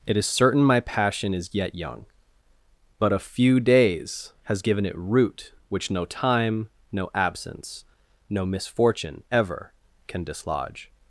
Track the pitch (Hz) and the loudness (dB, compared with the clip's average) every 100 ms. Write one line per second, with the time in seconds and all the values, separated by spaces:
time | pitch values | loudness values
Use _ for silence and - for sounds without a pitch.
0 | - 104 - - 127 139 143 123 - - | -2 -2 -2 2 4 6 4 4 0 -2
1 | 101 - 101 92 85 98 92 85 78 57 | -2 -2 -4 -4 -4 -4 -4 -6 -10 -12
2 | - _ _ _ _ _ _ _ _ _ | -18 _ _ _ _ _ _ _ _ _
3 | 107 98 - - 127 127 120 127 113 85 | 0 0 -2 2 4 4 6 6 6 0
4 | - - - _ - 101 110 104 95 85 | -8 -14 -16 _ -4 -2 0 0 -2 -4
5 | 90 120 113 - - _ _ 98 - 92 | 0 2 2 0 -20 _ _ -6 -2 -4
6 | 87 - 131 120 113 110 107 _ _ 98 | -4 -2 0 2 0 -2 -6 _ _ -6
7 | 92 98 92 - - - - - _ _ | -2 0 0 -2 -14 -14 -16 -18 _ _
8 | _ _ _ 101 92 95 - - 117 - | _ _ _ -4 -2 -4 -6 2 2 2
9 | 80 71 _ 120 98 80 - _ _ _ | -10 -14 _ 0 0 -6 -12 _ _ _
10 | - 92 78 76 - 73 65 - - _ | -10 -8 -6 -8 -4 -4 -4 -12 -20 _
11 | _ | _